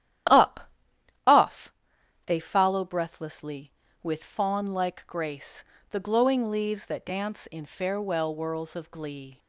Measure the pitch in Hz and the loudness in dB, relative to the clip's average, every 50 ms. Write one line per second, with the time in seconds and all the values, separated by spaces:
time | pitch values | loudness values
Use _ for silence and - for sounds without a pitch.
0 | _ _ _ _ _ - 269 269 190 - - - - - _ _ _ _ _ _ | _ _ _ _ _ 8 8 8 8 6 0 -20 -20 -20 _ _ _ _ _ _
1 | _ _ _ _ _ 254 285 254 160 - - - - - _ _ _ _ _ _ | _ _ _ _ _ 8 8 8 8 4 -2 -20 -20 -20 _ _ _ _ _ _
2 | _ _ _ _ _ - 175 165 - - - 202 190 190 190 196 185 180 180 175 | _ _ _ _ _ -2 -2 -2 -2 0 2 4 4 4 2 0 -4 -2 -4 -4
3 | 165 165 - - 160 156 - - - 151 147 139 147 _ _ _ _ _ _ _ | -4 -4 -8 -12 -12 -12 -12 -12 -10 -10 -10 -10 -12 _ _ _ _ _ _ _
4 | - 165 156 156 - - - - 202 196 196 202 208 196 190 185 185 180 180 - | -4 -4 -4 -4 -6 -12 -4 -2 -2 0 0 -2 -4 -4 -2 -2 -2 -2 -4 -10
5 | - - - 175 160 151 143 135 - - - - - _ _ _ _ _ - 202 | -20 -10 -6 -6 -4 -6 -6 -10 -12 -14 -14 -14 -16 _ _ _ _ _ -8 -6
6 | 185 202 214 233 247 262 269 254 233 214 214 214 208 208 214 202 - - 151 131 | -4 0 2 2 4 4 2 0 -2 -2 -2 -2 -2 -2 -4 -6 -6 -8 -8 -8
7 | _ - 180 196 202 214 208 - - - - 160 147 - - - 185 185 196 202 | _ -6 -6 -4 -6 -6 -8 -10 -14 -12 -12 -12 -12 -12 -8 -6 -4 -2 -2 -4
8 | 208 196 175 165 160 156 156 156 160 160 160 160 160 160 - 175 156 _ - 165 | -4 -2 -2 -2 -2 -2 -4 -4 -4 -4 -4 -4 -6 -8 -10 -12 -12 _ -12 -10
9 | 151 147 143 139 135 135 127 _ _ | -10 -8 -8 -10 -14 -16 -18 _ _